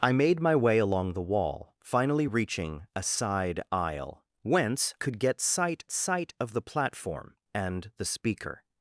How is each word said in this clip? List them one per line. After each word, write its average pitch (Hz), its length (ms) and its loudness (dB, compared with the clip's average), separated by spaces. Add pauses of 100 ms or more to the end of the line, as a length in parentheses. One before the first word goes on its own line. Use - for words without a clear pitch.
I 127 100 4
made 156 260 4
my 160 160 4
way 113 240 6
along 95 340 2
the 90 80 -4
wall, 87 640 -2
finally 143 420 2
reaching 95 720 -2
a 95 80 -4
side 95 560 -2 (100)
aisle, 78 540 -4 (200)
whence 127 540 0
could 117 220 -4
get 131 200 2
sight 175 500 -2
sight - 520 -2
of 120 100 -2
the 113 100 0
platform - 760 -4 (180)
and 92 420 -2
the - 60 -6
speaker. - 600 -4 (160)